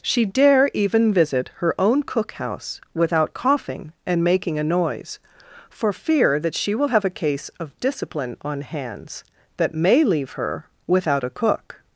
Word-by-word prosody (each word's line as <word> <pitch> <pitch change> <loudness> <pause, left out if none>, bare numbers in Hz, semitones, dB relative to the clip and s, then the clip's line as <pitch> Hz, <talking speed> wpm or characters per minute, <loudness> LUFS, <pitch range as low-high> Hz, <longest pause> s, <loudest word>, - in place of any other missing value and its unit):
She 240 -3 +2
dare 275 +6 +5
even 215 +2 +3
visit 145 -8 +1
her 170 -1 0
own 235 +10 +3
cook 225 -5 -3
house - - -7
without 165 -2 +1
coughing 250 - -1
and 175 -2 +1
making 175 -2 +1
a 150 - -1
noise, 170 +2 -2 0.5
for 215 -3 -2
fear 260 - +2
that 165 +1 -3
she 205 - 0
will 285 +7 +1
have 215 -6 +2
a - - +2
case 150 -5 -3
of 160 -4 -10
discipline 155 - -4
on 145 -1 -5
hands 135 -6 -9 0.3
that - - 0
may 185 - +5
leave 155 - 0
her 75 +1 -5 0.2
without 165 -7 +2
a 125 - -2
cook. 220 - -2
175 Hz, 165 wpm, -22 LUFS, 150-225 Hz, 0.5 s, dare